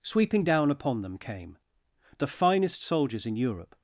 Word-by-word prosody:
Sweeping 215 -3 +2
down 155 -3 +4
upon 140 -6 -2
them 95 0 -10
came" 95 -6 -12 0.6
the - - -1
finest 185 0 +2
soldiers 135 - -1
in 110 -1 -4
Europe." 115 -8 -4
140 Hz, 155 wpm, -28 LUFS, 110-180 Hz, 0.6 s, down